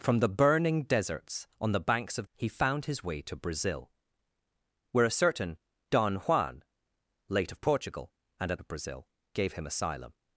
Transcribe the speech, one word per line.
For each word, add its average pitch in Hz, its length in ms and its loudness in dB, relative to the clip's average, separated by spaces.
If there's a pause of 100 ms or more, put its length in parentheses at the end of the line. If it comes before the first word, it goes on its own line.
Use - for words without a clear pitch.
From 120 160 4
the 113 100 4
burning 156 540 4
deserts 104 640 -2 (160)
on 110 120 0
the 101 60 2
banks 117 380 -2
of 107 180 -6
he 113 140 -2
found 139 360 -2
his 147 180 -6
way 78 180 -4
to - 140 -10
Brazil, 78 560 -4 (1000)
where 120 140 6
a 113 60 2
certain 101 480 0 (320)
"Don 107 240 4
Juan," 90 480 0 (680)
late 98 220 0
of - 100 -16
Portugal 92 500 -2 (280)
and 90 120 -2
at 85 80 -2
of 80 80 -18
Brazil, 69 400 -8 (280)
gave 98 180 0
him 80 140 -8
asylum. 71 480 -6 (220)